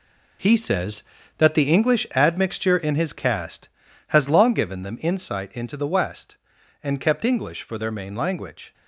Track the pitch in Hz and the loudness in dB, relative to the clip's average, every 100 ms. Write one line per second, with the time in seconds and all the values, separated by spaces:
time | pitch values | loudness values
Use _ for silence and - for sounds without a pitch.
0 | _ _ _ _ 202 226 - 92 92 107 | _ _ _ _ 2 2 2 -2 -2 -6
1 | _ _ _ _ 156 156 139 175 226 240 | _ _ _ _ 4 4 4 4 4 0
2 | - 131 151 170 185 - 185 180 156 147 | 0 2 2 2 -2 0 0 0 0 -2
3 | 160 - 131 101 82 - - _ _ _ | -2 -2 -2 -2 -6 -12 -16 _ _ _
4 | _ 156 135 160 240 185 95 92 95 113 | _ 2 4 6 6 4 -2 -4 -8 -4
5 | 160 190 - 101 98 120 117 139 147 185 | -2 -2 -4 -6 -6 -8 -8 -4 -2 0
6 | 107 85 - - _ _ _ _ 143 139 | -2 -6 -18 -20 _ _ _ _ -4 0
7 | 160 147 240 247 98 82 - 110 110 107 | 0 0 0 -2 -4 -10 -10 -6 -4 -4
8 | 95 101 156 175 92 - - _ | -6 -4 -4 -4 -8 -12 -20 _